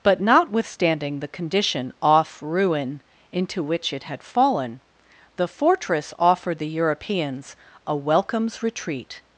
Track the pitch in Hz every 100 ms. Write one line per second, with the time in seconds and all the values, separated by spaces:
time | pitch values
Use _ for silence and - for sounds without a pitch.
0 | 202 185 202 277 320 214 - - 165 156
1 | 147 143 143 - 165 190 208 143 127 -
2 | 147 156 160 - 151 175 196 151 131 143
3 | _ _ _ 180 185 196 147 170 - 139
4 | - 135 - 240 277 190 123 123 _ _
5 | _ _ _ - 180 - 302 370 - 160
6 | - - 175 180 180 160 156 160 165 147
7 | - 196 147 135 - - - - - 151
8 | 143 160 196 226 226 - 226 - - 135
9 | - - _